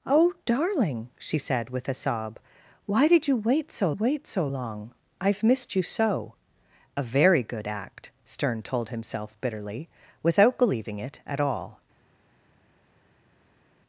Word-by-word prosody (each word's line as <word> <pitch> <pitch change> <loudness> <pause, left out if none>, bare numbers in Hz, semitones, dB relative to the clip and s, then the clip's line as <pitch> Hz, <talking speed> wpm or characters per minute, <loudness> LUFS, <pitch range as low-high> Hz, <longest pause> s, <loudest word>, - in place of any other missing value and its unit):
"Oh, 325 +6 +5
darling," 235 - 0
she 155 - -1
said 125 -5 -2
with 130 0 -6
a 135 - 0
sob, 115 -4 -1 0.5
"Why 220 +9 +4
did 330 -2 +5
you 275 - +4
wait 250 +7 0
so 190 -7 +2
wait 255 - -1
so 180 -7 0
long? 120 -5 -6 0.3
I've 200 +3 0
missed 255 -1 +3
you 185 - +4
so." 220 +3 +1 0.6
A 140 - -1
very 140 +4 +4
good 110 -2 -7
act, 105 -2 -8
Stern 115 -2 -2
told 120 -1 -3
himself 110 -2 -6
bitterly, 110 +4 -6 0.3
without 200 +9 +5
believing 110 - 0
it 130 +7 -9
at 145 0 -3
all. 140 -2 -3
140 Hz, 140 wpm, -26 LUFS, -, 0.6 s, Oh